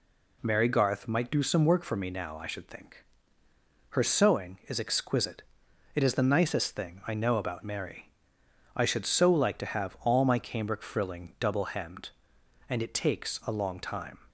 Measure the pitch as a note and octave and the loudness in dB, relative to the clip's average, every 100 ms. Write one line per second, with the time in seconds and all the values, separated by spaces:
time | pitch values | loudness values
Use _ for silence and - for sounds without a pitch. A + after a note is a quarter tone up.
0 | _ _ _ _ A2+ G#2+ A#2+ A#2+ G2+ G2+ | _ _ _ _ 0 2 4 4 2 2
1 | - A2 B2 D3 C3+ E3 D3+ F3 - G2+ | -2 -2 0 0 2 4 4 4 0 -4
2 | F#2 F#2 E2 D#2 D#2+ - E2 - - - | -2 -4 -6 -8 -8 -10 -12 -16 -16 -20
3 | _ _ _ _ _ _ _ _ _ - | _ _ _ _ _ _ _ _ _ 0
4 | A#2 - G#3 B2+ F2+ F#2 - A#2 G#2+ - | 0 4 4 4 -2 -14 -8 -6 -4 -4
5 | - C3 G#2 - - _ _ _ _ - | 0 -2 -2 -8 -20 _ _ _ _ 0
6 | C3+ A#2+ C3 C#3+ F3 B2+ - - F2+ F#2 | 0 2 4 4 2 0 -2 -6 -10 -10
7 | G#2 G#2+ A#2 A2+ F2+ F2 G#2 G#2 F2+ E2 | -6 -2 0 0 -2 -6 -8 -6 -8 -12
8 | - _ _ _ _ _ _ - A#2+ A#2 | -20 _ _ _ _ _ _ -2 0 0
9 | - - F3+ E3+ A#2 - G2 A2 F#2+ - | -2 4 6 6 2 0 -4 -4 -4 -2
10 | A#2+ B2+ C3+ A#2+ - A2+ G#2+ G#2+ - A#2 | 2 4 4 2 0 -4 -2 -4 -2 -2
11 | F#2+ F2 E2+ - A2 G2+ F#2 G2+ E2+ F#2 | -2 -6 -12 -2 0 0 -2 -4 -8 -12
12 | - _ _ _ _ _ - A#2+ A2+ - | -16 _ _ _ _ _ -6 -4 -2 0
13 | D#3 G#2+ - - - G#2+ G2 F2+ - G2 | 0 0 -6 -8 -4 -2 -2 -4 -6 -6
14 | D#2 - - | -8 -16 -20